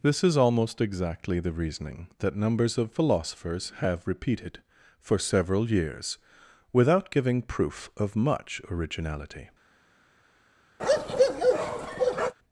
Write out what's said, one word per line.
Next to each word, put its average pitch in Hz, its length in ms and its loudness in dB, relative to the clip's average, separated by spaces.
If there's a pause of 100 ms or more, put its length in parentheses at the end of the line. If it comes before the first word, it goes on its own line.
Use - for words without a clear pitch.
This 147 200 2
is 175 120 4
almost 120 460 4
exactly 92 580 -2
the 85 120 -2
reasoning 80 580 -6 (100)
that - 160 -2
numbers 113 440 0
of 113 120 -2
philosophers 90 800 -2 (100)
have 90 260 -2
repeated - 540 -4 (360)
for - 220 0
several 95 500 0
years 82 480 -2 (540)
without 139 400 4
giving 123 300 2
proof - 560 -4
of 104 180 -2
much - 460 -2 (100)
originality. 78 760 -6 (3000)